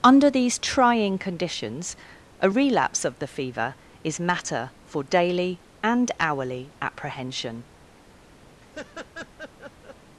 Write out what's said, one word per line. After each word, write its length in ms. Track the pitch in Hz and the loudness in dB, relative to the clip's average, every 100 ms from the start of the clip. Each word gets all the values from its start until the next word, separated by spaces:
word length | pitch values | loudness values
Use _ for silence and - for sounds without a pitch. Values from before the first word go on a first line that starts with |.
Under 280 | 247 269 285 | 10 8 8
these 260 | 269 247 - | 4 0 0
trying 600 | - - 240 233 202 190 | -2 4 4 4 0 -2
conditions, 760 | 190 170 175 - 107 123 175 - - - - - | -6 -6 -6 -6 -8 -8 -10 -14 -20 -20 -20 0
a 100 | 190 | 0
relapse 560 | 208 277 196 127 - | 2 2 2 0 -2
of 140 | 151 135 | -4 -4
the 100 | 143 | -8
fever 480 | - 131 120 117 - - - | -6 -6 -4 -6 -6 -20 -8
is 160 | 160 151 | -8 -2
matter 540 | 175 175 - 135 123 - | -2 -2 -2 -6 -6 -14
for 220 | - 156 | -8 -8
daily 560 | 139 185 175 180 180 175 - - | 2 2 2 0 -4 -6 -14 -4
and 280 | 214 240 240 - | -2 0 -2 -2
hourly 540 | 165 139 127 127 135 - | -2 -2 -6 -8 -12 -10
apprehension. 840 | 139 - 143 131 127 - 123 113 117 - - - - - - - - - - - - 330 - 330 277 - 311 - 285 - - 254 - | -10 -8 -10 -8 -10 -8 -10 -12 -16 -20 -20 -20 -20 -20 -20 -20 -20 -20 -18 -16 -16 -16 -16 -16 -18 -16 -18 -18 -20 -20 -20 -20 -20